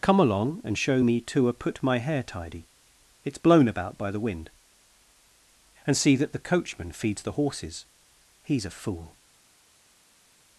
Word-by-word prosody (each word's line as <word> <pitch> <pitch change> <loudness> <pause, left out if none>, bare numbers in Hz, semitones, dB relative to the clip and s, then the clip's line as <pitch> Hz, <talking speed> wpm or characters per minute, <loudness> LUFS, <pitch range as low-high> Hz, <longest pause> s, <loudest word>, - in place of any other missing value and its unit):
Come 195 0 +5
along 120 - +2
and 105 -2 -4
show 130 -3 +3
me 120 -1 +3
to 125 -1 +2
a - - -3
put - - -6
my 130 -2 +2
hair 135 +2 -2
tidy; 85 -5 -13 0.6
it's 140 - -7
blown 165 -6 +8
about 105 - -6
by 100 -1 -4
the 105 +1 -5
wind. 95 -9 -6 1.4
And 140 - +3
see 140 0 +6
that 150 +2 -2
the - - -6
coachman 130 - -3
feeds 105 +6 -4
the - - -6
horses. 115 - -4 0.6
He's 135 -8 -2
a 95 - -8
fool." 85 -4 -10
120 Hz, 160 wpm, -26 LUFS, 95-140 Hz, 1.4 s, blown